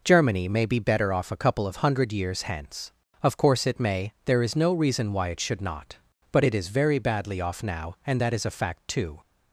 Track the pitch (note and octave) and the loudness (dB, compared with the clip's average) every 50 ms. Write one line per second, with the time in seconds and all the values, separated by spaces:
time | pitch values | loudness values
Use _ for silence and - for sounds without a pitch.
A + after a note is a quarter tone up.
0 | _ - F3+ E3+ D3+ B2+ G2+ F#2 F2+ F#2 G#2 A2+ A2+ G2+ B2 A#2 G2 - G#2+ G#2+ | _ 8 6 8 8 4 2 0 -2 0 0 0 2 2 0 0 2 2 2 2
1 | G#2+ G2 F#2+ F#2 F2+ - G#2+ - - C3+ - - G#2 F#2+ - - - D3 C#3 B2+ | 2 0 0 -2 -2 -4 -8 0 0 0 2 2 -4 -4 -2 0 0 0 2 2
2 | C3 G#2+ G#2 G2+ F#2+ F#2 F#2 - - - F2 D#2 C#2+ - - - - - _ _ | 0 0 0 -2 -2 -2 -2 -4 -6 -6 -8 -8 -8 -12 -14 -14 -14 -16 _ _
3 | _ _ _ _ - C#3+ - - - D3 C3 A#2 - C3 A#2+ - B2 G#2 F#2+ F#2 | _ _ _ _ -2 0 0 4 4 4 4 4 0 -2 -2 0 0 0 0 -2
4 | F#2+ G#2 _ _ _ - C3 A#2+ A#2+ A#2 - D#3 D#3+ F3 F#3 E3 D#3 C#3 A#2+ - | -4 -6 _ _ _ 2 2 2 2 0 2 2 2 2 2 2 0 0 0 0
5 | A2+ G#2 G2+ G2 F#2 F2 E2+ - - - A#2+ F2 G2 F2+ D#2+ C#2+ - _ - _ | -2 -2 -2 -2 -2 -2 -4 -6 -4 -4 -4 -4 -4 -6 -6 -8 -12 _ -20 _
6 | _ _ _ _ _ _ - C#3+ C3+ B2+ A2 G#2 F2 F2+ G#2 C3+ D3 D3+ D3 C3 | _ _ _ _ _ _ 2 2 4 4 2 0 -4 -2 -2 0 2 2 0 0
7 | G#2+ B2+ A2+ G#2 G2 G2+ G2 F#2 F2 F2 F2+ - - G2+ F2 D#2+ D#2 E2 F#2 _ | 0 -2 -2 -2 -4 -4 -4 -4 -4 -4 -4 -6 -6 -6 -6 -6 -8 -10 -12 _
8 | _ C#3 C3+ B2 A#2+ A#2 A#2 G#2 - A2+ - - A2 F2 E2 _ _ - - - | _ -4 0 0 0 0 0 -2 -4 -6 -4 -4 -4 -4 -4 _ _ -6 -4 -4
9 | G2 D#2 D2 - _ _ _ _ _ _ | -4 -4 -8 -14 _ _ _ _ _ _